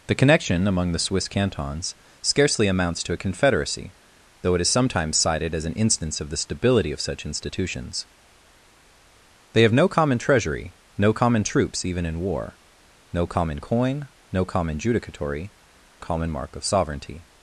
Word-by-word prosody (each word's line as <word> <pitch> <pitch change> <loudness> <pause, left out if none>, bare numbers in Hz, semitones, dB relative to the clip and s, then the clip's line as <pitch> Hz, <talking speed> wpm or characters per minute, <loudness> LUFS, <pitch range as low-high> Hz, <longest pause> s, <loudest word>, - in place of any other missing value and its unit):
The - - +2
connection 130 - +5
among 90 -3 0
the 85 - -3
Swiss 95 -2 0
cantons 85 -5 -4 0.3
scarcely 145 -7 +4
amounts 90 -3 0
to 90 - -4
a - - -3
confederacy; 95 +1 0 0.5
though 90 0 +2
it 90 - +1
is 85 - +4
sometimes 90 -12 +2
cited 80 +1 +2
as 80 -2 -3
an 80 -1 -5
instance 105 -8 +1
of 75 - -9
the - - -2
stability 120 -5 +2
of - - -8
such - - -4
institutions. 75 -3 -5 1.5
They 110 - +6
have 115 -1 +7
no 150 +9 +6
common 155 -9 +3
treasury; - - 0 0.2
no 105 +2 +4
common 120 -2 +3
troops - - 0
even 90 -1 -3
in 80 +1 -6
war; 95 -1 -5 0.6
no 85 0 -1
common 80 -6 -3
coin; 130 - -1 0.2
no 95 -1 0
common 80 -4 -3
judicatory; 85 -4 -4 0.5
common 80 -1 -4
mark 75 -5 -8
of - - -13
sovereignty. 80 -3 -2
90 Hz, 160 wpm, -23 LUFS, 80-110 Hz, 1.5 s, have